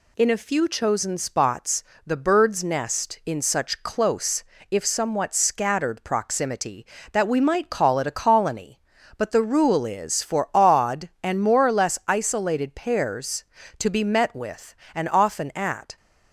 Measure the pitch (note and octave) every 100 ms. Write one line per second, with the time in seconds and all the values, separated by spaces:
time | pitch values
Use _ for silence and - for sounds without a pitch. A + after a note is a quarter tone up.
0 | _ - A#3 A3+ - C#4+ E4 - A3 G#3
1 | F#3+ F3+ - - C3 A#2+ - - _ _
2 | - D#3 C#3 G3+ A3 F#3+ F3+ D#3 A#2 -
3 | - - - D#3 - D3+ C3 - - -
4 | G#3+ B2+ - - - _ - G3 - -
5 | A3+ G#3 F#3 - - - G3+ G3+ C3+ A2
6 | - B2 - - C#3 A#2+ A#2+ G2 - -
7 | - G#3 G#3 B3+ C#4 F4 D#4+ - D3 C3
8 | C#3 - A3+ A3+ F#3 A2 F2 - _ _
9 | - - G#3+ A3+ A3 C#4+ D4+ F3 A#2 G2
10 | D#2+ - - D#3 - G3 G3 D3+ A#2+ C#3
11 | F3 _ F#3 F#3 G#3 A#3+ C4 G#3+ F#3 -
12 | - G3+ G#3+ A3+ F#3 D#3 C#3 - A#3 A#3
13 | B2+ G#2 - - _ - - _ G#3+ G#3+
14 | G#3 A3 A#3 B2+ A2+ F2+ - _ - E3
15 | E3 F3+ G#3 - C#3+ F3 G3 G#2+ - -
16 | _ _ _